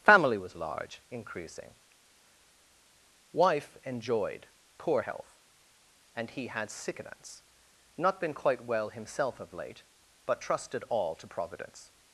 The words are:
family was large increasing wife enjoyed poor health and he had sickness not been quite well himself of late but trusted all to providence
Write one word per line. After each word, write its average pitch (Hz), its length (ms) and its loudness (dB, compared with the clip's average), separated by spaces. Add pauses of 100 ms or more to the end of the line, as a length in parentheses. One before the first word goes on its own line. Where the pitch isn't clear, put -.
family 156 340 10
was 92 180 -8
large - 560 -6
increasing 98 640 -12 (1600)
wife 156 520 4
enjoyed 113 640 -2 (300)
poor 135 260 2
health - 400 -6 (760)
and 117 160 -6
he 127 160 -8
had 107 220 -6
sickness - 720 -12 (540)
not 185 240 0
been 156 140 -4
quite 120 300 0
well 110 240 0
himself 120 500 -4
of 92 140 -12
late 80 300 -12 (420)
but 123 180 0
trusted - 480 -4
all 92 260 0
to - 120 -16
providence - 680 -10 (220)